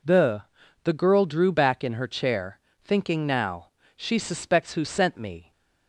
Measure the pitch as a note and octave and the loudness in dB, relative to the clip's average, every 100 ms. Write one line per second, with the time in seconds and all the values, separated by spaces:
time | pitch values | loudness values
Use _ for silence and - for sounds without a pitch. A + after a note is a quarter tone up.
0 | C#3 F3+ C#3+ G#2 - _ _ _ - D#3 | 4 4 4 -2 -12 _ _ _ -6 0
1 | F3+ G3+ F#3+ D3+ F#3 D#3+ C#3 B2+ C3 A#2 | 2 4 2 2 2 4 2 2 -4 -4
2 | B2+ - C3 A2 F#2 - _ _ - G3+ | -6 -2 -2 -2 -6 -14 _ _ -2 -2
3 | F#3+ D#3+ D3 C3 G2+ F2 - _ _ _ | 0 -2 0 0 -2 -6 -14 _ _ _
4 | - A3+ - F3 - E3+ - - D3+ - | -4 -4 -4 -10 0 0 0 -6 -4 0
5 | F#3 - G#2+ E2+ E2+ _ _ _ | 0 0 -12 -12 -18 _ _ _